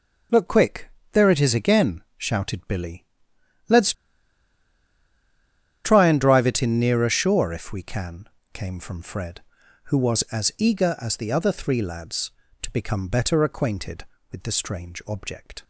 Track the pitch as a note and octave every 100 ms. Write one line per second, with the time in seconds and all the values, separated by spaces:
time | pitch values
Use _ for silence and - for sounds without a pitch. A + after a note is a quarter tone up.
0 | _ _ _ A#3 F3+ A3+ C#3+ - - -
1 | _ G#3+ G3+ D3+ C#3+ A#2 C#3+ G#3+ C3+ E2
2 | _ _ - G#2+ G2 F2+ - F#2+ E2+ E2+
3 | _ _ _ _ _ _ _ A#3+ G3 -
4 | _ _ _ _ _ _ _ _ _ _
5 | _ _ _ _ _ _ _ _ - G#3+
6 | F3 D3 C3+ C3 A#2+ - A#2+ A#2 A#2+ A#2+
7 | A#2 - F#3 G3+ F#2 E2 - G2+ - G#2
8 | F2+ E2+ G#2+ _ _ - F#2 F#2 - F2+
9 | - G#2 F2 - - _ _ _ - C#3+
10 | B2 A2+ - A2 G#2 - A3 G3 F3+ -
11 | A2+ - G#2+ C#3 F#3 - - B2 F#2+ E2+
12 | E2 - - _ _ _ - B2 - G2+
13 | F#2+ B2 - D#3+ D3+ - B2+ G2 - E2+
14 | - _ _ F#2 - - - F#2+ F2 F2
15 | - G#2 - D#2 - -